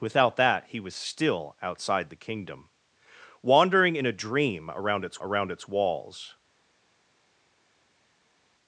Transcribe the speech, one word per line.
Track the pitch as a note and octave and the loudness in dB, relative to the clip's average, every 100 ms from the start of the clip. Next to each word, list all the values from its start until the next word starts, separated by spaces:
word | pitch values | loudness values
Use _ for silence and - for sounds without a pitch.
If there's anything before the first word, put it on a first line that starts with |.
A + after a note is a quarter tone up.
Without | A2 C#3+ B2 | 2 4 4
that | - B2+ F#2+ - | 4 2 2 -2
he | A#2+ | -10
was | F#2+ | -10
still | - - - D#3 F2+ D2 - | -10 -12 -2 0 0 -4 -8
outside | F#2 F2 - F#2+ D#2 | -8 -6 -2 -2 -2
the | |
kingdom, | D#2+ - A2 E2+ C2+ - _ _ _ _ - - - | -12 -10 -10 -10 -14 -18 _ _ _ _ -20 -20 -8
wandering | A#2+ C#3 F#3 F#3+ F3+ | 4 6 6 4 4
in | D#3+ C3 | 2 -2
a | |
dream | G2+ G#2+ C3+ C#3+ F2+ D#2+ | -2 -4 0 0 -2 -8
around | F2+ G2+ G2+ | -4 -2 0
its | F2+ - | -2 -10
around | F#2+ G2+ F#2+ | -2 -2 -2
its | E2+ - | -6 -4
walls. | G2 G2 D2+ - F#2+ - - _ _ _ _ _ _ _ _ _ _ _ _ _ _ _ _ _ _ _ _ _ _ | 0 0 -2 -8 -18 -18 -20 _ _ _ _ _ _ _ _ _ _ _ _ _ _ _ _ _ _ _ _ _ _